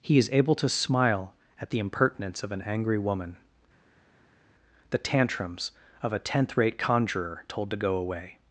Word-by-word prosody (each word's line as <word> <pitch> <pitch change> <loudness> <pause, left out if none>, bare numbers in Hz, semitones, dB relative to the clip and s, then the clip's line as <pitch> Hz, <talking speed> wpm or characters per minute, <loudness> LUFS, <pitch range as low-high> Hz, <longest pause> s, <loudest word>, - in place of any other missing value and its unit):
He 150 - +4
is 125 -3 +6
able 140 +3 +5
to 140 - +1
smile 120 -8 +2 0.3
at - - -9
the 120 - -1
impertinence 100 -3 0
of 105 - -6
an 100 0 -6
angry 110 +1 0
woman, 95 -4 -3 1.5
the - - +1
tantrums 100 - 0 0.3
of - - -3
a - - 0
tenth 135 -3 0
rate 115 -1 +3
conjurer 95 -8 0
told 105 -2 -5
to 105 - -2
go 100 -2 0
away. 90 0 -6
105 Hz, 160 wpm, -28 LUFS, 95-125 Hz, 1.5 s, is